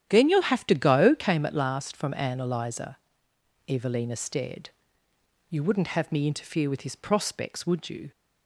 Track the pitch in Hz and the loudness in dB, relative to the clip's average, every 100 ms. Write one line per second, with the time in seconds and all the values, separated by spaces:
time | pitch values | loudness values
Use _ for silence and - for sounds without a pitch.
0 | _ 208 285 392 - 254 - 156 147 131 | _ 4 6 4 4 -2 2 4 6 6
1 | 208 311 - 165 147 151 131 135 - - | 6 4 2 0 0 -2 -2 -4 -8 -6
2 | 143 143 135 127 127 120 117 - - 127 | -6 -2 -4 -4 -4 -4 -4 -8 -12 -14
3 | _ _ _ _ _ _ - 131 123 120 | _ _ _ _ _ _ -6 -4 -2 -4
4 | 117 117 - 147 127 - - _ _ _ | -4 -6 -6 -6 -6 -10 -16 _ _ _
5 | _ _ _ _ _ 156 151 202 165 170 | _ _ _ _ _ -2 0 0 0 -2
6 | 151 156 147 147 - 165 143 135 135 - | 0 0 0 -4 -4 -2 0 -2 -8 -12
7 | - 208 - - - - - 175 - - | 0 0 0 -8 -8 -6 -4 -4 -4 -12
8 | 143 _ _ _ | -12 _ _ _